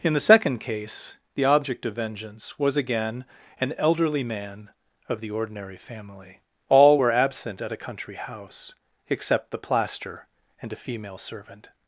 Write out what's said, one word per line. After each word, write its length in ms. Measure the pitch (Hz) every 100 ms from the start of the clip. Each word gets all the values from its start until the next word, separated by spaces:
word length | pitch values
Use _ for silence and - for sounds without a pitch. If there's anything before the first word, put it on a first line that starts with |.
In 100 | 165
the 60 | 151
second 400 | - 220 175 120
case, 580 | - 107 107 - - - _
the 100 | -
object 400 | 135 147 135 120
of 100 | 117
vengeance 600 | 104 110 107 107 107 - -
was 180 | 139
again 480 | 139 123 113 110 120 - - - -
an 160 | 127 -
elderly 460 | 156 165 165 147
man. 460 | 120 107 101 101 107 _ _ _ -
Of 100 | 113
the 120 | 107
ordinary 440 | 107 110 104 98
family, 640 | 95 - 110 101 98 92 95 _ _ _
all 280 | 135 143
were 160 | 147 123
absent 520 | 117 131 - 120 95
at 100 | 113
a 40 | 110
country 400 | - 104 - 98
house, 580 | - 113 98 - - - _ _ _
except 420 | 135 - 120 -
the 60 | 120
plaster 680 | - 120 107 - 95 87 - _ _ _
and 100 | 120
a 60 | 104
female 400 | - 117 101 95
servant. 520 | - 107 98 110 - _